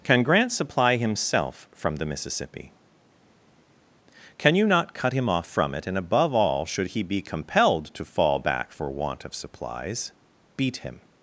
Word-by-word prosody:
Can 125 -2 +6
Grant 200 - +5
supply 125 - +3
himself 110 -3 -1
from 80 -2 -4
the 80 - -4
Mississippi? 75 -2 -7 1.7
Can 150 +4 +6
you 215 +2 +5
not 175 -4 +3
cut 125 0 -1
him 130 -3 0
off 85 -1 0
from - - -1
it, - - -7
and 95 +1 -4
above 120 - +2
all, 105 -11 +2
should 95 -2 -3
he 105 +1 -4
be 100 +1 -3
compelled 80 0 +1
to - - -9
fall 70 -1 +1
back - - -2
for - - -7
want 70 -1 -6
of - - -15
supplies, - - -7 0.4
beat 130 -2 -1
him." 60 - -13
105 Hz, 165 wpm, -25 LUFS, 80-135 Hz, 1.7 s, Can